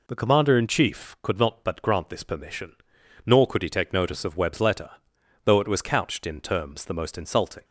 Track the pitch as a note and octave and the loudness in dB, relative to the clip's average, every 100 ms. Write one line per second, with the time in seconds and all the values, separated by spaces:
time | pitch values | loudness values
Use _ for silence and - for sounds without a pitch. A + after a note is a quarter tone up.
0 | _ B2 A2+ D3 C#3+ B2 A#2 - C3+ - | _ -6 2 4 6 4 4 2 2 0
1 | - - - G2 A2+ - - F2 - G2 | -18 -8 -4 0 0 0 -6 -4 0 0
2 | E2+ E2+ - E2 F2+ - F2 _ _ _ | -2 -14 -10 -10 -10 -14 -14 _ _ _
3 | _ - - B2+ B2+ G#2 E2+ G2 F2+ F#2+ | _ -12 4 6 6 0 -2 -4 -2 0
4 | F2+ F2+ F#2+ F2 E2+ - G#2+ G2 - - | -2 -4 -6 -2 -2 0 -2 -2 -8 -20
5 | _ _ _ _ - G#2 G2+ G2 - C#3 | _ _ _ _ 2 4 4 -4 0 -2
6 | E2+ - E2+ D2+ - F#2 D2 D2 - E2+ | -2 -8 -10 -10 -4 -4 -4 -14 -10 -8
7 | D#2+ - E2 A#2 F2+ - _ | -8 -10 -4 -2 -2 -10 _